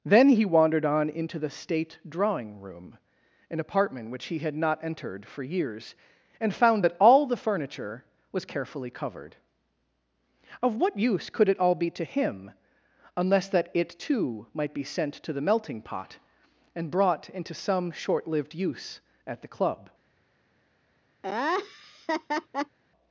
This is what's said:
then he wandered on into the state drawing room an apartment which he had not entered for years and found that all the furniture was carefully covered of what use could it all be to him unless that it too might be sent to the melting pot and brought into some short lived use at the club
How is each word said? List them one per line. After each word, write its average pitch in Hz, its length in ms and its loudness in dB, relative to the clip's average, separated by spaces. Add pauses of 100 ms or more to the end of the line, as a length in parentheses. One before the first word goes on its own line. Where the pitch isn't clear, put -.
then 226 260 8
he 226 160 6
wandered 160 400 4
on 151 240 2
into 165 280 -6
the 147 120 -4
state 160 580 -4
drawing 151 520 -2
room 90 380 -14 (520)
an 160 100 -4
apartment 143 500 -2
which 123 160 -10
he 165 140 -4
had 147 160 -4
not 156 280 0
entered 120 420 -8
for - 180 -10
years 135 520 -4 (440)
and 214 140 0
found 226 300 4
that - 200 4
all 262 260 8
the 240 100 -2
furniture 131 680 -4 (260)
was 180 140 -4
carefully 127 460 -8
covered 85 460 -10 (1300)
of 233 140 0
what 370 220 0
use 214 320 0
could 165 180 4
it 196 100 0
all 180 160 4
be 165 160 -2
to 170 140 -8
him 104 480 -4 (640)
unless 185 340 2
that 170 240 2
it 175 260 -2
too 127 560 -2
might 151 200 -4
be 143 100 -6
sent 143 320 -4
to - 180 -10
the 139 80 -4
melting 170 400 -2
pot - 380 -12 (560)
and 165 160 -6
brought 180 380 0
into 170 260 -10
some 180 380 -2
short - 340 -2
lived 156 260 -2
use 160 480 -6 (260)
at 123 160 -10
the 120 60 -18
club 117 400 -4 (3250)